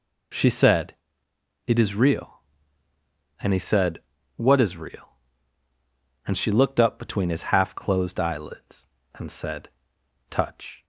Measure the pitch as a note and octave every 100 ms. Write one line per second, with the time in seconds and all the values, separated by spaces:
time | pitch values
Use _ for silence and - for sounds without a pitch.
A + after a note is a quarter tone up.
0 | _ _ _ - B2+ - B2 F2 D#2 _
1 | _ _ _ _ _ _ - A#2+ G#2+ G2+
2 | C3+ G#2 - _ _ _ _ _ _ _
3 | _ _ _ _ G2+ F#2+ - G#2 F2+ E2
4 | _ _ _ - A2+ C#3 G#2 F2+ D#2+ -
5 | - _ _ _ _ _ _ _ _ _
6 | _ _ - F#2+ - G#2 C3+ - A#2 -
7 | - - F2+ E2+ - G2 F#2+ - - F#2+
8 | F2+ - E2+ D2+ D2+ - _ - _ _
9 | _ - D#2+ - D#2+ D2+ - _ _ _
10 | _ _ _ - D#2+ - - -